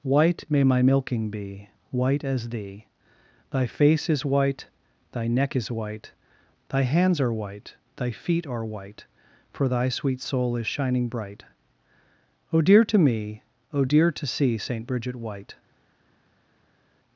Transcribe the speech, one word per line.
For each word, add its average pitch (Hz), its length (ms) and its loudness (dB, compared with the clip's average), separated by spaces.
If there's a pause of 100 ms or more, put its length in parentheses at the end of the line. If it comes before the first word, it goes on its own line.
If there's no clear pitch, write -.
White 151 460 2
may 143 140 4
my 131 180 4
milking 127 480 2
be, 101 400 -8 (220)
White 131 320 0
as 131 260 -4
thee: 104 380 -8 (640)
Thy 131 160 0
face 151 420 2
is 151 160 -2
white, 139 400 -2 (460)
thy 117 160 -4
neck 127 280 0
is 120 140 -2
white, 107 420 -8 (580)
Thy 135 120 0
hands 156 400 2
are 123 100 0
white, 104 440 -8 (220)
thy 123 120 -2
feet 165 380 -2
are 120 180 -4
white, 104 400 -10 (480)
For 135 140 0
thy 123 220 0
sweet 131 300 -2
soul 123 360 -2
is 117 100 -4
shining 127 420 -2
bright 107 360 -8 (1080)
O 165 100 4
dear 196 220 8
to 214 140 2
me, 110 460 2 (280)
O 143 140 2
dear 151 260 4
to - 160 -6
see, 123 320 0
Saint 113 300 -6
Bridget 123 300 -6
white! 104 380 -12 (1600)